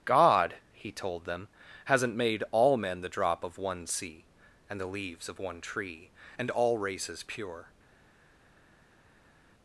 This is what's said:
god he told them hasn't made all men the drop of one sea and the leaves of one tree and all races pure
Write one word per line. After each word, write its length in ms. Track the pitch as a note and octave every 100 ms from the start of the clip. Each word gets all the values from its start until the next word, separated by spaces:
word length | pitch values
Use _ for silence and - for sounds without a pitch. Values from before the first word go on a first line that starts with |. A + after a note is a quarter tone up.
god 500 | - C3 E3 G2+ E2+ - _
he 200 | - G#2+
told 340 | - F#2+ F2
them 240 | F2 F2 G#2 _ - -
hasn't 300 | - C3+ B2
made 280 | A2 A#2 A2 A2+
all 260 | A2 C3 C3
men 240 | G2 F2+
the 80 | F2+
drop 340 | - F#2 E2+
of 140 | F2+ E2+
one 280 | F#2+ F2 E2
sea 400 | - F2+ D#2+ _ _ - _ _
and 100 | G2+
the 60 |
leaves 440 | F#2 G2 G2 E2+ -
of 100 | F2+
one 220 | F#2 E2+
tree 500 | - A2+ G2 D#2+ F2+ - - -
and 120 | B2
all 280 | A2 A#2+ A#2
races 460 | G2 F#2 - E2
pure 500 | - - G2 E2+ - _ _ _ _ _ _ _ _ _ _ _ _ _ _ _ _ _ _ _